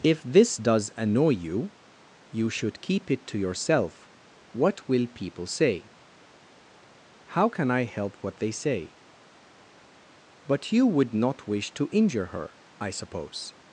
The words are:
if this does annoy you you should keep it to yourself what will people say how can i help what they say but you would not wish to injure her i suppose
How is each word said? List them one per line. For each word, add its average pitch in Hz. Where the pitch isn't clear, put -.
if 156
this 170
does 110
annoy 113
you 98
you 113
should -
keep -
it -
to 107
yourself 95
what 165
will 123
people 90
say 98
how 196
can 147
i 127
help 104
what 98
they 110
say 107
but 139
you 247
would 139
not 117
wish 104
to 143
injure 156
her 82
i 101
suppose -